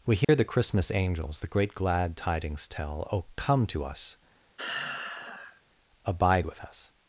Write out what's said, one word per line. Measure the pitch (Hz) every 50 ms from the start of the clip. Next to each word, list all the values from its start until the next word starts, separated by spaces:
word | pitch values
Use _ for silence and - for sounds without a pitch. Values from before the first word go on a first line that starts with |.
| _
We | - 113
hear | 95 143 160 151
the | 143 113
Christmas | - - 123 117 - - 101 87 -
angels | 98 98 92 92 90 82 - 73 78 -
The | -
great | 82 - 101 101 101 -
glad | - 95 92 87 87 90 85 82
tidings | - - 90 82 80 78 78 76 - -
tell; | - - - 78 73 73 76 - -
Oh | - 95 - - -
come | - - - 143 135 113
to | - - 78 69
us, | 67 71 - - - - _ _ _ _ _ _ _ _ - - - - - - - - - - - - - - - - - - - - _ _ _ _ _ _ _ _ _ _
abide | - 95 87 92 90 95 92 82
with | 82 - -
us. | - - - - - - _ _ _